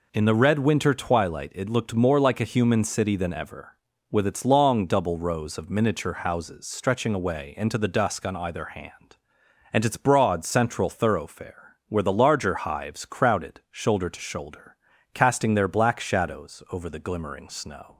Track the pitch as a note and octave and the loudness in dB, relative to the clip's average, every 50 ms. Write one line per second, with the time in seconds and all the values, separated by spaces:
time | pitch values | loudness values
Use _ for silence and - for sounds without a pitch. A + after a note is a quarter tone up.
0 | _ _ - A2 G#2+ A2 A2 A2 B2+ C#3+ D#3 D3 C3 C#3+ D#3 C#3+ - D3 C3+ - | _ _ 0 2 4 4 6 6 6 4 4 4 2 2 2 4 4 2 0 0
1 | - - B2+ A2+ G2+ F2 D#2+ D2 C#2+ - - F2+ G2 G#2 A#2 A#2 A2+ - A#2 A2+ | 0 2 2 4 4 0 -2 -6 -8 -10 -8 -8 -6 -2 -2 -2 -2 0 0 2
2 | A#2+ B2+ C#3+ C#3+ C#3 C3 A#2 - A#2 - - B2 A#2+ A#2+ A#2 A2+ G#2 - - - | 4 4 4 4 4 2 2 0 -4 -2 0 2 4 4 4 2 2 0 -2 0
3 | G#2+ G#2 G#2 F2+ F#2 F2 D#2+ D2+ D2+ - - C#2+ - - _ _ _ _ _ _ | 0 0 0 0 -2 -4 -4 -6 -10 -10 -12 -18 -18 -20 _ _ _ _ _ _
4 | _ _ - G#2 G2 G2+ - - - B2 C3+ C#3+ C#3+ C#3 B2 A2 F#2+ E2 A2 G2 | _ _ 0 0 0 0 -4 -2 2 4 4 6 6 4 4 2 0 0 0 -2
5 | E2+ F2 E2+ E2 E2+ F2 E2+ D#2+ D#2 D2+ - - D#2+ F#2 F2+ G#2 A2+ A2+ G2 - | 0 -2 -4 -2 -2 -4 -4 -4 -6 -8 -10 -10 -8 -4 -2 0 0 0 0 -2
6 | - F#2 E2+ - - F2+ F2 E2+ D#2+ - - - - - - - - C3 B2 - | -6 -6 -8 -4 -4 -4 -4 -4 -6 -10 -16 -16 -14 -14 -14 -4 -2 -2 -2 -2
7 | - A#2 G#2 F#2+ F2 F2+ E2 D2+ C#2 D2 D2+ - G#2+ A2+ - A2+ G#2+ G2 F2 A2 | -2 -4 -4 -2 -2 -4 -6 -6 -10 -12 -8 -4 -2 -2 0 0 -2 0 0 0
8 | G#2 F#2+ - - - G2 F#2+ F2 F2 E2+ D#2+ E2+ D#2 - - - D2+ - - _ | 0 0 -2 -6 -8 -8 -6 -6 -8 -6 -6 -8 -10 -10 -12 -14 -16 -16 -20 _
9 | _ _ - _ _ _ _ _ _ _ _ _ _ _ - A2 G#2+ A2+ - - | _ _ -20 _ _ _ _ _ _ _ _ _ _ _ 0 0 0 0 -4 0
10 | _ C3+ C#3 C#3 C3 G#2 F2+ E2 D#2+ - - B2+ A#2+ A#2+ - - G2 E2+ - - | _ 4 6 6 6 4 2 -2 -4 0 2 2 2 2 0 -2 -2 -2 0 0
11 | A#2 A2 G#2 E2 D2 - - - - - - - - - _ _ _ _ A2 G#2 | 2 2 2 0 -2 -8 -14 -18 -18 -18 -18 -20 -20 -20 _ _ _ _ -2 0
12 | F#2 G2+ F#2+ G#2 B2 D3 D#3 B2+ G#2 G2 E2+ - - - D2+ C#2+ C#2+ D2 - - | 2 2 4 6 6 6 4 2 0 -2 -2 -2 -4 -6 -6 -6 -8 -10 -14 -14
13 | - _ - - C#3 B2 G#2+ F2+ D2 - _ - _ _ _ - - A#2+ G#2+ F#2+ | -16 _ -2 2 4 4 4 2 -2 -8 _ -20 _ _ _ -2 0 0 0 0
14 | F2+ E2+ - - - - - E2+ C#2+ C2+ - - - - _ _ _ _ _ _ | -2 -4 -6 -10 -12 -10 -10 -10 -10 -12 -16 -20 -20 -20 _ _ _ _ _ _
15 | _ _ _ - C3 B2+ - - - A2+ G#2+ G#2 G2 F#2 E2+ G#2 A2 A#2 A#2+ - | _ _ _ 2 2 2 2 2 0 2 4 4 2 2 2 2 2 2 0 -2
16 | - - - F#2+ F2 D#2+ C#2+ C#2 D2 - - - - - - F#2 E2 E2+ D2 D#2+ | -4 -2 0 0 0 -2 -4 -12 -14 -18 -20 -20 -14 -10 -10 -8 -8 -8 -10 -8
17 | D2+ G2 F2+ E2+ D#2+ D2 C#2 C#2 D2 D#2 - - - D#2 D2 B1+ - - - | -8 -6 -6 -6 -8 -10 -12 -14 -14 -14 -14 -12 -12 -12 -14 -16 -18 -20 -20